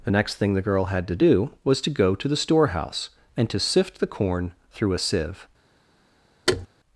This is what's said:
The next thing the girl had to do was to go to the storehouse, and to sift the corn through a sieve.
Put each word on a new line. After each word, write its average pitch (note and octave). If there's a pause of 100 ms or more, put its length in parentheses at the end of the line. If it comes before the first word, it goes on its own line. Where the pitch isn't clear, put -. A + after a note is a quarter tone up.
The A2+
next G#2
thing G2+
the F#2+
girl G2
had F#2
to F2
do B2+ (140)
was C3+
to -
go F#2+
to -
the C#3+
storehouse, A2+ (260)
and A#2
to G2+
sift -
the -
corn F2+ (160)
through G2
a F2+
sieve. E2+ (1500)